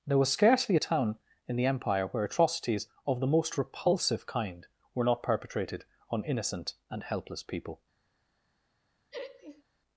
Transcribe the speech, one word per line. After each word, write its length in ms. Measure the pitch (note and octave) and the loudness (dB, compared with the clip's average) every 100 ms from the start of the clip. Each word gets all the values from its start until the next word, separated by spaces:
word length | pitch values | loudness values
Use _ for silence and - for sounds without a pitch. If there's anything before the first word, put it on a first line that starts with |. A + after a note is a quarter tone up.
| - | 2
There 100 | C#3 | 2
was 140 | C3+ | 2
scarcely 440 | - G#3 B3+ - | 4 6 6 4
a 60 | F3 | 2
town 380 | - D#3+ A2+ G#2+ _ _ - | 2 0 0 -4 _ _ -4
in 80 | B2 | 0
the 100 | B2+ | 0
empire 400 | C3 A#2+ F#2+ F#2+ | 0 0 0 2
where 180 | A#2+ | 0
atrocities 640 | G#2 - E3 - - G#2 - _ - | 0 2 2 2 -2 -2 -4 _ -4
of 140 | B2 | 0
the 60 | B2+ | 2
most 320 | D#3+ - - | 2 2 -4
repulsive 680 | - - - F#3 - A2 - | -4 -2 0 2 0 -2 -4
kind 400 | B2 G2+ F2 - _ _ | -4 -4 -8 -18 _ _
were 100 | B2+ | -2
not 180 | A#2+ A#2+ | 2 2
perpetrated 600 | - A2 - G#2+ F#2+ F2+ - _ _ | 0 -2 -2 -4 -4 -6 -10 _ _
on 140 | A2 | -4
innocent 500 | B2 B2 - F2+ E2+ - _ | -2 -4 -4 -6 -8 -14 _
and 140 | G#2+ | -10
helpless 400 | - G2+ - - | -4 -6 -6 -12
people. 380 | - F2+ E2+ D#2+ _ _ _ _ _ _ _ _ _ _ _ _ _ A#4+ C#5 - D#4+ C#4+ _ _ _ | -6 -8 -8 -14 _ _ _ _ _ _ _ _ _ _ _ _ _ -12 -12 -16 -20 -20 _ _ _